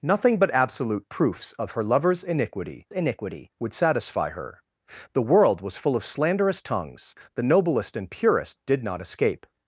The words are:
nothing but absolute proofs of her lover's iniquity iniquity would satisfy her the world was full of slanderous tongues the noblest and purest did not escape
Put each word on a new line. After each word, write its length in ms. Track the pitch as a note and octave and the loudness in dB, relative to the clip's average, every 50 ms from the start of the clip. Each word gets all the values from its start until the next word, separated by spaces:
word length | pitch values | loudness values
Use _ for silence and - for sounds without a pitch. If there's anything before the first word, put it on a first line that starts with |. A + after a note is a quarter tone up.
| - | 2
nothing 360 | D3 G3 G#3 - B3 A#3 F#3 | 2 0 4 4 2 4 4
but 100 | F#3+ E3+ | 2 2
absolute 600 | A#2+ C3 C3 B2+ - - C3+ A2+ G#2+ G2+ - _ | 4 2 2 2 0 -4 -2 -2 -2 -4 -4 _
proofs 420 | - - E3 A#2+ F2 - - - - - | -2 0 0 0 0 -2 -10 -12 -6 -8
of 140 | A2+ G2 - | -8 -4 -2
her 100 | A#2+ G#2+ | -4 0
lover's 400 | G#2 A#2+ C#3+ D3+ F3+ F3+ F3 F#3 | 2 2 2 4 2 0 0 -4
iniquity 640 | F#3 E3+ D3 A#2 G2 - G2 F2 - C#2 A#1+ - _ | -2 0 0 -2 -2 -4 -8 -8 -8 -10 -14 -18 _
iniquity 600 | G3+ F#3 E3+ C#3 A2 - G#2+ F#2+ F#2 D2 - _ _ _ | -6 -2 -2 -2 -2 -2 -6 -8 -8 -10 -14 _ _ _
would 140 | A#2 A2 - | -6 -6 0
satisfy 560 | - E3+ D#3+ D3 A#2+ - - - G2 D#2 D#2 | 0 2 2 2 0 -2 -2 -2 -2 -2 -2
her 340 | D#2 E2+ C#2 - - _ _ _ _ _ _ _ - - - _ | -4 -8 -12 -12 -14 _ _ _ _ _ _ _ -20 -20 -20 _
the 100 | _ C3+ | _ -2
world 380 | A2+ A#2 D#3+ G#3+ G3 B2 G2 F2 | 2 4 6 6 6 6 4 0
was 160 | F#2 G2 - | -4 -10 -10
full 180 | - - D3 C3 | -2 -2 0 0
of 120 | A2+ - | 0 -2
slanderous 560 | - - C#3+ D3+ E3 F#3 G3 G3+ G3 F#3 - | -4 -4 -2 0 0 2 2 0 0 -2 -4
tongues 520 | _ - B2+ F#2+ E2 D2 B1 - - - - - - _ _ | _ -4 -4 -4 -4 -6 -12 -16 -20 -20 -20 -20 -20 _ _
the 80 | - | -2
noblest 560 | B2 B2 D3+ G3 F3+ E3+ D3 A2+ G2+ - - | 2 4 4 4 4 2 0 0 -2 -2 -8
and 120 | A2 F#2+ E2+ | -8 -8 -8
purest 500 | - - - A3+ D#3+ F2+ D2 - - _ _ | -8 0 2 2 2 2 -2 -4 -14 _ _
did 180 | - C3+ C3+ | 0 0 0
not 200 | A#2 G#2 F#2 E2+ | 0 -6 -6 -6
escape 440 | F2+ - - - C#3 A2 D#2 - - _ _ _ _ | -8 -12 -2 0 0 0 0 -2 -12 _ _ _ _